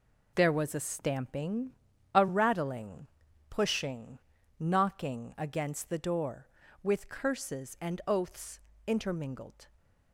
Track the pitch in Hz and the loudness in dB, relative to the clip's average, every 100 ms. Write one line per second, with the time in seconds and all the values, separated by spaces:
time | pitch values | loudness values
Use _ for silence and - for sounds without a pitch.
0 | _ _ _ - 175 151 151 156 - - | _ _ _ 4 6 6 0 -2 -6 -2
1 | 151 135 127 139 156 220 254 - _ _ | -2 -2 -4 -4 -2 -4 -4 -10 _ _
2 | _ 190 190 190 220 190 139 123 107 92 | _ 6 6 4 4 4 0 -4 -8 -12
3 | 143 _ _ _ _ - 190 - 143 123 | -16 _ _ _ _ 0 2 2 -2 -6
4 | 110 143 _ _ _ _ 160 185 196 - | -12 -18 _ _ _ _ 2 4 4 2
5 | 156 120 117 - 151 160 147 147 - 170 | -4 -4 -8 -6 -4 -2 -2 -4 -4 -2
6 | 175 175 147 120 - _ - - 190 202 | 0 0 0 -4 -16 _ -20 -6 0 0
7 | - - 269 262 - 135 135 - 170 180 | -2 -2 0 0 -4 -8 -8 -6 -4 -4
8 | - 202 180 - - - - - - 226 | 0 0 0 -8 -14 -14 -20 -12 -2 0
9 | 196 170 139 127 - - - _ _ _ | 0 -2 -4 -8 -12 -18 -20 _ _ _
10 | _ | _